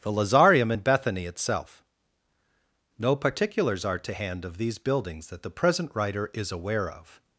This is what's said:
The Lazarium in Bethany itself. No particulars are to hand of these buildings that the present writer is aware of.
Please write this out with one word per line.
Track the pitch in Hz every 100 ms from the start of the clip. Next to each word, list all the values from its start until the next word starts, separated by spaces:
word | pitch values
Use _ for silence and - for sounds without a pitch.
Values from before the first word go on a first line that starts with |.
The | 107
Lazarium | 104 101 131 180 160 113
in | 113
Bethany | 98 135 123 95 87
itself. | - - 98 73 - _ _ _ _ _ _ _ _ _ _ _ -
No | 120 139
particulars | 139 - 208 226 151 95
are | 101 90
to | -
hand | 98 98 90 90
of | 85
these | 113 110
buildings | - 139 92 80 -
that | -
the | 104
present | - 175 170 165
writer | 110 104 101 104
is | 110 101
aware | 90 92 110 90
of. | 65 87 - _